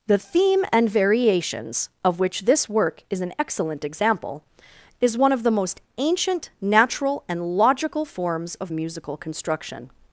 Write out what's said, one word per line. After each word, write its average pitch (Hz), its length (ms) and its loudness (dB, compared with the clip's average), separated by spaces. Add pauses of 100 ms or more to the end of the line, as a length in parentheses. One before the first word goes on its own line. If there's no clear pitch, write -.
The 202 100 4
"theme 381 540 2
and 226 180 4
variations," 196 1000 0 (140)
of 175 160 2
which 185 220 0
this 247 260 2
work 202 440 -2
is 185 100 -4
an 180 160 -6
excellent 160 480 -4
example, 156 580 -2 (560)
is 226 180 2
one 269 140 4
of 247 120 0
the 233 80 2
most 202 280 0 (200)
ancient, 349 500 -2 (100)
natural, 240 720 2
and 175 260 -4
logical 269 500 2
forms 170 500 -4
of 165 180 -8
musical 160 460 -6
construction. 151 720 -8 (220)